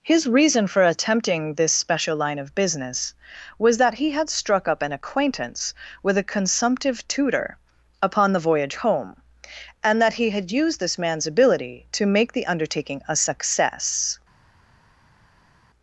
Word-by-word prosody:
His 325 -1 +3
reason 255 -2 +5
for 190 0 +3
attempting 175 -2 +1
this 160 +2 +2
special 160 -1 +1
line 145 -1 -3
of 140 0 -13
business 145 -10 -2 0.5
was 230 +1 +4
that 245 -2 +4
he 300 +7 -2
had 310 +1 -2
struck 195 -3 0
up 155 -2 -1
an 145 -1 -3
acquaintance 275 - -3 0.3
with 200 +1 +1
a 200 - +2
consumptive 235 +7 0
tutor 270 - -1 0.4
upon 195 +1 +3
the 180 -3 -1
voyage 145 -4 +1
home, - - -2 0.6
and 215 +1 +3
that 220 -1 +4
he 230 0 0
had 200 -2 -5
used 310 +5 0
this 180 -1 -2
man's 160 -2 -2
ability 140 - +2
to 210 - -1
make 210 +4 +3
the 245 - -4
undertaking 155 -5 -4
a 155 - -1
success. - - 0
195 Hz, 150 wpm, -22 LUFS, 160-235 Hz, 0.6 s, reason